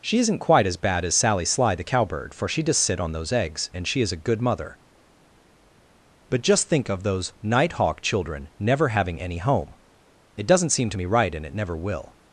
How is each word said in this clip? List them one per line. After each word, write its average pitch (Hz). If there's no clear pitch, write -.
She -
isn't 220
quite 139
as 90
bad 90
as 82
Sally 90
Sly 113
the 87
Cowbird, 85
for -
she 160
does 151
sit 90
on 85
those 80
eggs 92
and 90
she 139
is 101
a 90
good 110
mother. 113
But 127
just 196
think 139
of 95
those 95
Nighthawk 113
children 78
never 135
having 92
any 90
home! 92
It 107
doesn't 180
seem 120
to 101
me 92
right 98
and 78
it 71
never 90
will. 85